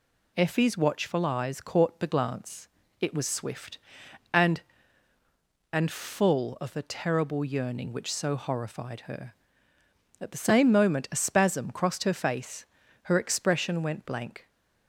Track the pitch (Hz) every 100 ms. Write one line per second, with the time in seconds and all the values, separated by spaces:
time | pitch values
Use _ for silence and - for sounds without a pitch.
0 | _ _ _ - 180 - 240 185 151 -
1 | - 170 170 127 127 135 - 175 165 _
2 | 160 151 123 - - - - _ _ _
3 | - 156 131 - 139 127 - - _ -
4 | - - _ 170 175 160 _ _ _ _
5 | _ _ _ _ _ _ _ 160 160 -
6 | - - 202 139 120 127 139 151 - -
7 | 175 160 147 147 143 135 127 120 131 120
8 | - - 147 139 - 123 117 - 120 117
9 | - - 123 _ _ _ _ _ _ _
10 | _ _ - - - 220 269 208 208 143
11 | - - - 190 190 147 143 - 180 -
12 | 202 175 147 123 - - - _ _ _
13 | - 180 - - 190 165 - 170 160 143
14 | - 123 120 - _ _ _ _